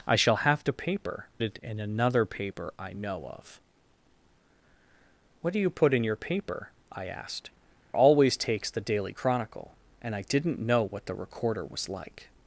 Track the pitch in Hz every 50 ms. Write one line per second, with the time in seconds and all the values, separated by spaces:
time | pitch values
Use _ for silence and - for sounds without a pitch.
0 | - - 117 107 - 123 110 101 - 147 147 147 - - 135 - - 170 190 196
1 | _ - - - - _ _ _ 117 107 - - - 107 110 107 107 104 107 110
2 | 120 123 120 120 110 - - - 101 98 - - 85 82 - - 95 95 98 101
3 | 104 101 95 85 71 62 - 50 - - - - _ _ _ _ _ _ _ _
4 | _ _ _ _ _ _ _ _ _ _ _ _ _ _ _ _ _ _ _ _
5 | _ _ _ _ _ _ _ _ - 170 180 214 196 175 - - 160 143 131 123
6 | 113 110 107 - - - 170 202 - - 87 - - - _ _ _ _ - -
7 | 95 92 90 - - - - - - - _ _ _ _ _ _ _ _ - 104
8 | 127 143 151 147 139 131 - - - - 113 104 - - - 110 101 - 107 104
9 | 98 98 - - - 127 123 123 110 - - - - - - _ _ _ _ _
10 | - 117 107 101 95 - - 143 156 170 139 - 110 113 120 120 107 95 101 95
11 | - - 92 - 92 - - - - 113 110 95 80 - - - - - 95 92
12 | - - - - - - _ - _